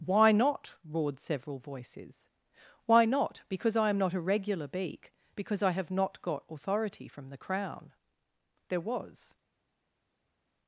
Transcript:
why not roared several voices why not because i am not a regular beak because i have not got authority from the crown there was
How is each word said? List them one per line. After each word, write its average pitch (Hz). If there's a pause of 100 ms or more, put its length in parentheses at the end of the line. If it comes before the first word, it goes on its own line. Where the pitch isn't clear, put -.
why 208
not 247
roared 151
several 143
voices - (600)
why 226
not 240
because 202
i 214
am 202
not 185
a 185
regular 190
beak - (220)
because 202
i 196
have 180
not 190
got 165
authority 196
from 131
the 135
crown 185 (800)
there 180
was 165 (1300)